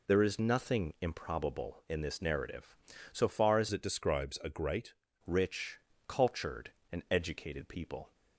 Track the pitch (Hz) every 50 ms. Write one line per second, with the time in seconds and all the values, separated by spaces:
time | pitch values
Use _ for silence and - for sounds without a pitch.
0 | _ - 98 101 107 104 101 - 110 113 120 131 - - 127 113 90 76 - _
1 | - 85 85 - - - 82 80 73 71 69 71 62 - - - _ _ 82 78
2 | 76 71 - - - 80 78 69 64 - - 62 - - - _ _ - - -
3 | - - - - 123 104 - - 110 107 107 110 110 107 104 92 - 95 - -
4 | - 87 78 69 69 69 - - - 80 - - 78 71 78 113 - - _ _
5 | _ _ _ _ _ - 85 92 92 90 - - - - - - _ _ _ _
6 | _ - - - 127 120 - - - 78 65 60 - - _ _ _ _ - 87
7 | - _ 95 90 82 85 78 - - 80 71 71 82 _ - 87 80 - - 62
8 | 62 - _ _ _ _ _